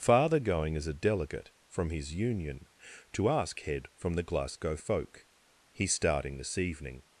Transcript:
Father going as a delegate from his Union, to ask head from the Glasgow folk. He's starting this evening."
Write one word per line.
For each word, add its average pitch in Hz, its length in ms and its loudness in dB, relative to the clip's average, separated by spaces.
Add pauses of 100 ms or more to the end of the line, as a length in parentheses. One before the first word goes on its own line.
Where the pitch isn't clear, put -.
Father 147 380 6
going 80 360 2
as 78 120 -2
a 78 80 -4
delegate 85 560 0 (160)
from 85 240 -2
his 73 200 -4
Union, 85 540 -2 (460)
to 101 180 2
ask 131 300 -2
head 69 360 -4
from 87 200 -2
the 87 80 0
Glasgow 78 520 -2
folk. - 520 -4 (440)
He's - 220 0
starting 69 440 2
this - 200 -6
evening." 71 460 -2 (160)